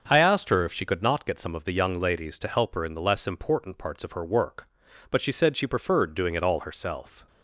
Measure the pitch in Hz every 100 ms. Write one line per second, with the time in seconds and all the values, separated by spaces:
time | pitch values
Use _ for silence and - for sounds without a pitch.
0 | - 147 175 202 - 95 85 - 95 90
1 | 110 143 - 87 85 82 95 92 92 90
2 | 90 85 80 - 95 - 117 - 82 80
3 | 90 101 - 87 - 151 95 - 87 -
4 | 85 87 85 113 - - - _ _ -
5 | - 131 - - 160 135 135 120 - 180
6 | 87 78 90 82 87 82 - - 90 78
7 | - - - _